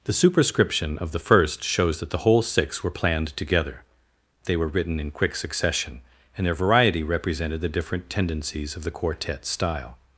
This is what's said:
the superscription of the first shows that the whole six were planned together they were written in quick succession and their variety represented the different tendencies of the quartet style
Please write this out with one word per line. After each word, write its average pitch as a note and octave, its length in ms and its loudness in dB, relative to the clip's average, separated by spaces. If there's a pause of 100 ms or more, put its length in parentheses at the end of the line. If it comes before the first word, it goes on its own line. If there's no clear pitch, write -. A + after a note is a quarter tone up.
the G#2 80 -2
superscription C3 840 2
of E2+ 140 -6
the E2+ 80 -4
first E2+ 440 4
shows - 380 0
that E2 80 -6
the - 160 -4
whole A2+ 160 6
six - 420 -2
were F#2 80 -2
planned D#2+ 460 -2
together C#2+ 480 0 (640)
they F2+ 100 -2
were E2 140 0
written E2 320 -2
in D2+ 100 -6
quick - 240 -2
succession - 680 -4 (340)
and F#2 100 0
their E2+ 80 2
variety F#2 480 4
represented D#2+ 580 -2
the D#2+ 140 -4
different F#2 340 -4
tendencies D#2 680 -4
of D#2+ 80 -10
the D#2 80 -4
quartet D2+ 520 -6
style C#2+ 540 -4 (200)